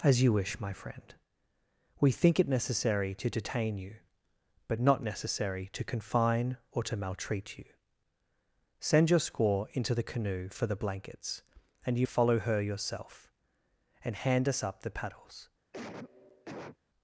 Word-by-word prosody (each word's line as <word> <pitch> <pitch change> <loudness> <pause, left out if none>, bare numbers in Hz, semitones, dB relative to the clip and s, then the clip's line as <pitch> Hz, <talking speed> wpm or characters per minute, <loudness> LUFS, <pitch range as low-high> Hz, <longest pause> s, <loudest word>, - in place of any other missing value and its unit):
"As 135 -5 +6
you 125 -3 +7
wish, 100 -2 -1
my 100 -1 -5
friend. - - -13 0.9
We 140 -2 +6
think 170 +6 +5
it 185 - +6
necessary 110 -6 +1
to 120 - -2
detain 110 -1 -2
you; 95 +3 -11 0.7
but 115 - -2
not 135 +1 +5
necessary 95 -2 -3
to - - -4
confine 115 +2 +1
or 120 - -1
to 115 -1 -3
maltreat 100 +1 -5
you. - - -14 1.1
Send 160 +2 +5
your 175 - +8
squaw 105 -7 +1
into 125 -2 0
the 120 -1 -2
canoe 95 -6 -4
for 120 - -2
the 105 -2 -2
blankets 100 -1 -6 0.4
and 125 -1 0
you 130 +1 +3
follow 120 -2 +4
her 105 0 0
yourself, 100 -1 -6 0.7
and 115 -4 -4
hand 130 +3 +2
us 130 -1 0
up 95 0 -5
the - - -6
paddles. - - -10
115 Hz, 145 wpm, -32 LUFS, 100-125 Hz, 1.1 s, your